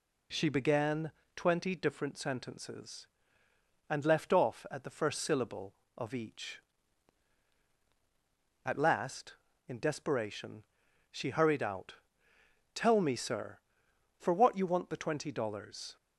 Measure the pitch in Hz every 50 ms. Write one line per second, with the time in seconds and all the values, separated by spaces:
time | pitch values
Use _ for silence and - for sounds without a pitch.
0 | _ _ _ _ _ _ - - - 151 127 139 120 151 147 147 147 151 151 156
1 | 160 151 _ _ _ _ _ - - 180 170 170 - 190 190 151 - 147 - -
2 | 147 143 - - - 151 131 120 - 131 117 - - - 117 113 110 110 - -
3 | - _ _ _ _ _ _ _ _ _ _ _ _ _ _ _ _ _ 156 147
4 | 139 156 160 151 - _ 190 185 143 113 - - - - - 139 - 143 - -
5 | 160 147 - - - - 156 135 120 104 101 98 95 101 _ _ _ _ _ -
6 | 127 101 135 123 110 110 _ - - - - - _ _ _ _ _ _ _ _
7 | _ _ _ _ _ _ _ _ _ _ _ _ _ _ _ _ _ _ _ _
8 | _ _ _ _ _ _ _ _ _ _ _ _ _ 135 117 123 147 160 135 101
9 | 113 131 - - - - - _ _ _ _ _ _ - 131 110 - 151 143 -
10 | _ 170 147 123 110 104 - - - 107 107 107 - _ _ _ _ _ _ _
11 | _ _ - - - - 104 156 160 156 151 123 123 104 98 92 - - - -
12 | _ _ _ _ _ _ _ _ _ _ _ _ _ _ _ - - 226 233 214
13 | 180 147 123 113 - - 123 104 104 101 101 - _ _ _ _ _ _ _ _
14 | _ _ _ _ - 190 175 180 240 247 - 190 190 165 180 180 180 _ 160 -
15 | - 165 156 143 - 156 117 131 113 107 104 101 104 104 - - - - - _
16 | _ _ _